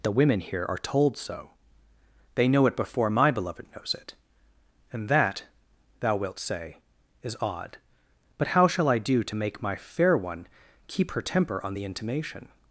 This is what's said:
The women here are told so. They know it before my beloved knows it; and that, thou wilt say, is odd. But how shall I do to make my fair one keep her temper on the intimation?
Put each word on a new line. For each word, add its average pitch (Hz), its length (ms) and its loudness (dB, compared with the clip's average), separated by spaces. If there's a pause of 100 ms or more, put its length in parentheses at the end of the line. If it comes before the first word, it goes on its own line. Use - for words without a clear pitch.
The 107 80 2
women 123 280 4
here 90 280 -4
are 92 100 -4
told 139 400 2
so. - 340 -12 (840)
They 127 120 4
know 135 180 6
it 120 100 2
before 113 340 0
my 123 220 4
beloved 92 440 -6
knows - 180 -8
it; - 220 -10 (760)
and 110 180 -6
that, 127 360 2 (540)
thou 110 160 0
wilt 98 240 -4
say, 85 400 -8 (440)
is 113 200 -8
odd. 90 360 -6 (600)
But 151 100 0
how 180 200 4
shall 165 200 0
I 123 100 4
do 113 260 2
to - 120 -6
make 107 280 -4
my 101 140 -2
fair 175 400 2
one 87 300 -6 (400)
keep - 260 -2
her - 100 -2
temper 113 420 -2
on 98 100 -4
the 98 120 -6
intimation? 113 640 -6 (220)